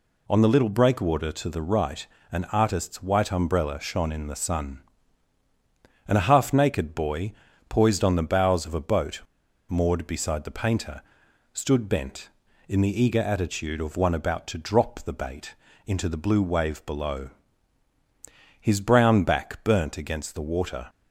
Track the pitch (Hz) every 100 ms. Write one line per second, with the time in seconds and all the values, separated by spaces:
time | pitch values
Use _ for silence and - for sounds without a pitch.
0 | _ _ - 104 110 139 117 101 123 123
1 | 90 80 78 - 90 82 80 107 73 78
2 | - _ _ 85 87 104 110 90 - -
3 | 90 101 104 90 85 90 76 73 - 95
4 | 80 78 76 71 - 82 71 65 _ _
5 | _ _ _ _ _ _ _ _ _ _
6 | - 101 95 143 - 135 143 120 78 82
7 | 76 76 104 - _ _ _ - 110 95
8 | 101 87 78 95 95 90 82 80 73 101
9 | 73 - - _ _ _ _ 87 87 87
10 | 80 82 - 78 - - 113 113 - 67
11 | _ _ _ _ _ - - 131 104 90
12 | 67 - - _ _ _ - 98 98 101
13 | 123 113 101 101 85 - 80 80 78 85
14 | 90 82 87 82 - 82 - 110 - -
15 | - 76 64 71 - - _ _ - 92
16 | 87 80 104 107 90 85 80 76 - 73
17 | 73 67 69 _ _ _ _ _ _ _
18 | _ _ - _ - _ - 101 98 120
19 | 117 110 80 71 - - - 104 73 -
20 | 78 78 - - 76 85 92 69 60 _
21 | _